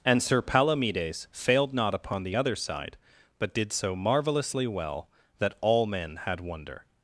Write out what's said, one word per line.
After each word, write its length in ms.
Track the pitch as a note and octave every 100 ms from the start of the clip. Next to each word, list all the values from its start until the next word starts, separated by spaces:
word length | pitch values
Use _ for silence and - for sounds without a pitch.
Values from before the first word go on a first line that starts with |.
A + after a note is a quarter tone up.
And 180 | C3 B2
Sir 200 | - B2+
Palomides 840 | - C3 D3 D3 A#2+ F2+ E2 - -
failed 420 | - - B2+ C#3
not 200 | C3 G#2+
upon 300 | F#2+ - G2
the 140 | F#2
other 200 | A2 C#3
side, 420 | G#2 - D2+ D2 - _ _ _ _
but 160 | G2+
did 200 | - G#2+
so 220 | - G2+
marvellously 720 | F#2 G2+ C#3 D3+ D3 - C3 B2
well 420 | F#2+ D#2 D2 - _ _ _
that 160 | G2+ -
all 240 | G#2+ A#2
men 320 | A2 G2 E2 D#2
had 220 | - F2+
wonder. 460 | F2 E2 C#2+ C2 _ _